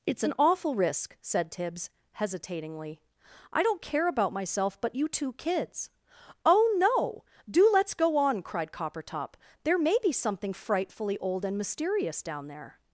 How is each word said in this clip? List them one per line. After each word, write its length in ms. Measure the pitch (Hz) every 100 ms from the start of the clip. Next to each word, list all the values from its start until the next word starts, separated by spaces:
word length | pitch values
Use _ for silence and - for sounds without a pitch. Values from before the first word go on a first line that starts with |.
"It's 180 | - 254
an 100 | - -
awful 380 | 302 370 320
risk," 420 | 233 175 - - -
said 320 | - 190 170
Tibbs, 400 | - 175 175 - _ _
hesitatingly; 880 | - 208 175 - 170 156 160 156 156 _ _ - - -
"I 100 | -
don't 200 | 415 381
care 260 | - 294 349
about 240 | 262 196
myself 480 | 196 190 - 196 -
but 140 | 240
you 140 | 254 302
two 240 | - 269
kids!" 560 | - - 359 165 - - _ _ - - -
"Oh, 300 | 320 392 453 392
no! 460 | 381 523 170 - _ _ -
Do 200 | 247 427
let's 220 | 392 381
go 220 | - 330 302
on!" 260 | 277 220
cried 300 | - 180 160
Coppertop. 640 | - 156 165 - 156 143 - - _
"There 140 | 302 349
may 180 | 311 453
be 100 | 427
something 400 | - 233 196 196
frightfully 640 | 185 - 196 196 - 208 196
old 260 | 190 185
and 120 | 190 202
mysterious 640 | 202 - 320 415 175 151
down 240 | - 147 143
there. 320 | 147 117 _ _